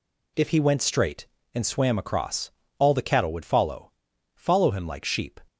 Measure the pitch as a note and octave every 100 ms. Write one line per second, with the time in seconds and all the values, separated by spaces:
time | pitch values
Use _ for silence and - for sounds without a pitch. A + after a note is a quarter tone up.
0 | _ _ _ - D3+ D#3 C#3+ C#3+ - -
1 | F2 - - _ _ B2 A2 - C3 G#2+
2 | - F2 - - - _ _ _ C#3+ C#3
3 | - C3+ E2+ E2 - B2+ E2+ B1+ - _
4 | _ _ _ _ - F#3+ E3+ G2+ F2 C#2+
5 | - - D#2 - -